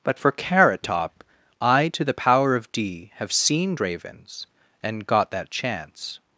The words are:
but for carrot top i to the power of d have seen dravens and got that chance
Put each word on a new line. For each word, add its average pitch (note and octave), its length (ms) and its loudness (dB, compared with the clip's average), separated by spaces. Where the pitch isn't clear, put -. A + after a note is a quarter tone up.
but C3 140 0
for C#3 140 2
carrot F3 500 4
top E2+ 420 -4
i C3 280 2
to D#3+ 140 -6
the C#3+ 120 -2
power C3 400 4
of A2+ 160 -6
d F#2 460 -6
have G#2+ 140 -8
seen F3 440 0
dravens - 720 -8
and G#2+ 240 -6
got G#2+ 260 2
that F2+ 180 -6
chance - 720 -8